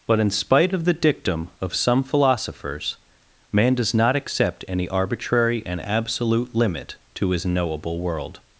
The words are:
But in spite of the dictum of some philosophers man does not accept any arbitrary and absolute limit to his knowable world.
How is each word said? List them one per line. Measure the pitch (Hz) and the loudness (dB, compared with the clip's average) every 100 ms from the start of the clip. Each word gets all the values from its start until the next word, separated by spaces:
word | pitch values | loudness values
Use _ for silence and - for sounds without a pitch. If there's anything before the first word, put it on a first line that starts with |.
| - | 2
But | 110 | 2
in | 107 | 2
spite | - - 135 175 | 0 2 4 4
of | 185 | 0
the | 165 | 0
dictum | 170 156 139 - 82 82 _ | 2 2 2 -2 -2 -4 _
of | 92 | -6
some | - - 123 | -2 2 2
philosophers | 135 147 135 123 - 78 73 73 - - _ _ _ _ _ | 2 2 2 2 -4 -8 -8 -6 -8 -10 _ _ _ _ _
man | 104 120 | 2 4
does | 123 110 | 2 0
not | 110 117 | 2 2
accept | 139 - - 101 - - | 0 -4 0 0 0 -6
any | 90 90 | -4 -2
arbitrary | 95 95 110 - 123 117 120 | -2 -2 -4 0 2 2 -2
and | - 87 | -4 -6
absolute | 104 110 113 - 117 113 120 | -2 -2 -2 -2 0 0 0
limit | 113 113 78 62 - _ - | 0 0 0 -8 -18 _ -2
to | 95 | 0
his | 87 90 | 0 0
knowable | 90 85 78 85 85 | 0 -2 -4 -4 -4
world. | 87 80 73 85 _ | -2 -4 -6 -12 _